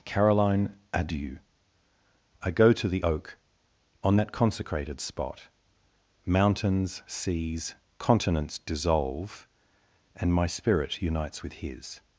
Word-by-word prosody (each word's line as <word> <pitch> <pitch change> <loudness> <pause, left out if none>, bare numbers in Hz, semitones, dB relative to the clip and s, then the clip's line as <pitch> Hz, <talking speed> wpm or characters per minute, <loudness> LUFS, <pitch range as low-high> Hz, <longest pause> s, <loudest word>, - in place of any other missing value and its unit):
Caroline, 100 -1 +3 0.2
adieu! 75 -5 -3 1.0
I 95 - -2
go 110 +7 +8
to 110 - -2
the 95 -1 -2
oak. 80 -3 -2 0.7
On 95 +1 +5
that 105 +1 +4
consecrated 75 - -1
spot, - - -7 0.8
mountains, 95 -1 +2
seas, 80 -2 -4 0.2
continents 90 -10 +2
dissolve, 80 +2 -2 0.7
and 90 -1 0
my 85 0 +3
spirit 85 - 0
unites 80 -3 -3
with - - -9
his! - - -10
90 Hz, 105 wpm, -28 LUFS, 80-100 Hz, 1.0 s, go